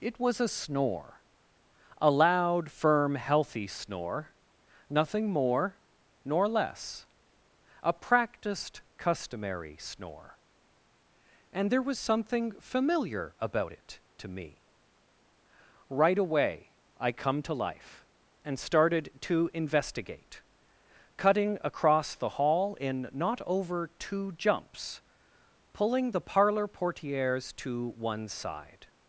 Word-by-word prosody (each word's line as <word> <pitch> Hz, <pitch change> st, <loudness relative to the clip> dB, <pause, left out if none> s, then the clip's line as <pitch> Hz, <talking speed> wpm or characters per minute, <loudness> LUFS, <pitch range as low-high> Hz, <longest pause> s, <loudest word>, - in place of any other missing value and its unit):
It 230 Hz, +1 st, -5 dB
was 245 Hz, -1 st, +1 dB
a 240 Hz, -, +4 dB
snore; 135 Hz, -, -3 dB, 0.7 s
a 150 Hz, -, +7 dB
loud, 175 Hz, +2 st, +4 dB
firm, 150 Hz, -2 st, +4 dB
healthy 140 Hz, -5 st, +1 dB
snore, 90 Hz, -3 st, -7 dB, 0.5 s
nothing 160 Hz, +9 st, +1 dB
more 145 Hz, +4 st, +1 dB, 0.5 s
nor 165 Hz, +8 st, +3 dB
less; 220 Hz, +1 st, -3 dB, 0.8 s
a -, -, +3 dB
practiced, 215 Hz, -4 st, 0 dB, 0.2 s
customary 100 Hz, -, -3 dB
snore, -, -, -13 dB, 1.1 s
and 200 Hz, +2 st, 0 dB
there 260 Hz, +1 st, +4 dB
was 270 Hz, -2 st, -2 dB
something 230 Hz, +1 st, 0 dB
familiar 270 Hz, -, -1 dB
about -, -, -2 dB
it -, -, -17 dB, 0.2 s
to -, -, -11 dB
me. 90 Hz, -5 st, -12 dB, 1.3 s
Right 160 Hz, +8 st, +5 dB
away 160 Hz, -7 st, +1 dB, 0.2 s
I 120 Hz, 0 st, 0 dB
come 140 Hz, +3 st, -1 dB
to -, -, -4 dB
life -, -, -7 dB, 0.4 s
and 140 Hz, -3 st, -5 dB
started 160 Hz, -3 st, +3 dB
to 170 Hz, -1 st, +2 dB
investigate, 155 Hz, -3 st, -3 dB, 0.7 s
cutting 205 Hz, +1 st, +4 dB
across 155 Hz, -1 st, +3 dB
the -, -, -4 dB
hall 175 Hz, +8 st, +3 dB
in 130 Hz, -2 st, -4 dB
not 180 Hz, -, -1 dB
over 180 Hz, -2 st, -1 dB
two 195 Hz, +4 st, -6 dB
jumps, 195 Hz, +5 st, -2 dB, 0.7 s
pulling 245 Hz, +4 st, +1 dB
the 180 Hz, -, -1 dB
parlor 205 Hz, +1 st, +3 dB
portieres 140 Hz, -9 st, -2 dB
to 120 Hz, -2 st, -4 dB
one 110 Hz, -2 st, -4 dB
side. 75 Hz, -5 st, -9 dB
165 Hz, 105 wpm, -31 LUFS, 135-205 Hz, 1.3 s, a